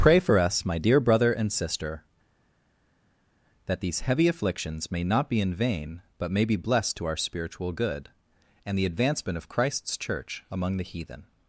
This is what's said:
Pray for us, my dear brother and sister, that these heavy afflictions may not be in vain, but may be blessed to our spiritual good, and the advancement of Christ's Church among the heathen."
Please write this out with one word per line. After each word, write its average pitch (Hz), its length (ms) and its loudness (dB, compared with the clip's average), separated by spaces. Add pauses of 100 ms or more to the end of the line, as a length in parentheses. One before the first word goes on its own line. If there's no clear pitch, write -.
Pray 165 180 8
for 113 200 4
us, 87 260 0
my 85 140 -2
dear 113 200 6
brother 120 320 4
and 107 220 -2
sister, 80 500 -6 (1600)
that 92 160 -2
these 90 200 -2
heavy 147 280 2
afflictions 85 640 -4
may 87 120 -2
not 110 280 0
be 113 100 2
in 92 140 0
vain, 87 480 -4 (160)
but 87 120 -4
may 101 140 2
be 110 100 2
blessed 107 440 0
to 85 80 -4
our 80 100 -2
spiritual 87 560 -6
good, 82 380 -4 (560)
and 98 100 -2
the 95 80 2
advancement 95 540 0
of - 100 -10
Christ's - 480 -2
Church - 540 -6
among 95 260 -2
the 92 80 -2
heathen." - 400 -10 (240)